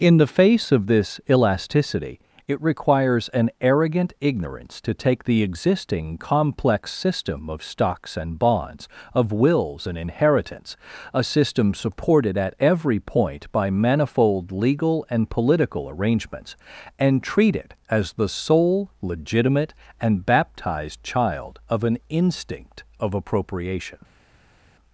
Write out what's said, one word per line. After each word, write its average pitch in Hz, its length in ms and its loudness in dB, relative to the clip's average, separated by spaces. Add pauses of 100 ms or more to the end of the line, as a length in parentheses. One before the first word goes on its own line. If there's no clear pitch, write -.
In 170 160 8
the 156 80 8
face 208 460 4
of 110 160 4
this 110 420 2
elasticity, 107 880 0 (280)
it 139 120 -4
requires 135 760 2
an 117 160 2 (100)
arrogant 156 580 0
ignorance 82 600 -4
to - 140 -2
take 127 300 0
the 113 180 2
existing 90 760 -2
complex 143 760 0
system 80 600 -6
of 78 120 -10
stocks - 540 -4
and 82 220 -6
bonds, 113 480 -2 (260)
of 117 180 0
wills 107 560 0
and 85 120 -6
inheritance, 110 800 -2 (360)
a 127 80 0
system 120 520 2
supported 113 640 0
at 95 240 -2
every 147 400 2
point 78 500 -4
by 98 180 0
manifold 107 840 2
legal 147 560 0
and 113 200 0
political 120 600 0
arrangements, 98 680 -4 (440)
and 135 240 2
treat 202 320 2
it - 180 -10 (160)
as 107 220 0
the 104 160 -2
sole 175 640 0 (100)
legitimate 113 720 -2 (260)
and 104 240 0
baptized 90 760 -2
child 82 560 -4 (100)
of 113 140 0
an 117 160 0 (100)
instinct - 760 -4 (160)
of 104 160 -2
appropriation. 92 840 -4 (960)